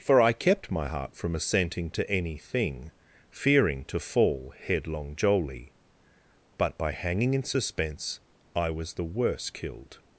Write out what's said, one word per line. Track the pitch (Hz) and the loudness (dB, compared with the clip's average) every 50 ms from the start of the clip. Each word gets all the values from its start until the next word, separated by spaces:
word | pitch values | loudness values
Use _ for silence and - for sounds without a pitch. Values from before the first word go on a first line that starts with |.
For | - - 135 127 | 4 6 6 8
I | 113 117 117 | 8 6 4
kept | - - 175 202 - - - | 2 4 2 2 2 0 -4
my | 95 82 73 71 | -2 -2 -2 -2
heart | 80 71 67 - - | -4 -4 -6 -6 -8
from | - - 85 85 | -6 -4 -2 -2
assenting | 80 - - - 98 90 85 - 92 85 82 | -2 -2 0 2 2 2 0 -2 -4 -6 -4
to | - - 95 - | -4 -4 -2 -2
any | 101 92 87 82 78 71 | -2 -2 -2 -4 -6 -8
thing, | - - - 127 113 78 67 62 69 80 _ _ _ _ _ - _ _ | -10 -4 -2 0 0 0 -2 -8 -12 -14 _ _ _ _ _ -20 _ _
fearing | - - - 139 143 143 113 82 69 67 67 | -16 -2 2 4 6 6 6 4 0 -4 -8
to | - - 85 | -6 -6 -6
fall | - - - 123 110 90 71 65 65 67 - - | -6 0 4 4 4 4 4 -2 -6 -12 -16 -12
headlong | - - 92 80 80 80 78 76 73 71 73 | -2 -2 -2 -2 0 -4 -6 -6 -6 -8 -4
jolly; | - - 101 101 95 80 69 65 60 60 - _ _ _ _ _ _ _ _ _ _ _ _ _ _ _ _ _ | 0 2 4 4 4 2 -2 -6 -10 -14 -18 _ _ _ _ _ _ _ _ _ _ _ _ _ _ _ _ _
but | - 92 78 - - | -2 -2 -2 0 -2
by | 82 76 | -2 -2
hanging | 71 - - 87 87 98 120 127 135 | -2 -2 -2 -2 0 2 2 2 0
in | 135 131 | 0 -2
suspense | - - - - - - - 80 78 76 - - - - - _ _ _ _ _ _ _ | -2 -2 -2 -2 -2 -2 -2 -4 -4 -4 -8 -8 -10 -10 -10 _ _ _ _ _ _ _
I | - 85 82 | 0 0 0
was | 80 80 82 - - | -2 -4 -6 -6 -4
the | - 87 | -6 -6
worse | 82 90 117 123 107 82 - - - | -4 -2 0 0 0 0 -2 -8 -10
killed. | - - - 73 58 57 58 - - - _ _ _ | -8 -8 -8 -8 -8 -10 -16 -18 -20 -20 _ _ _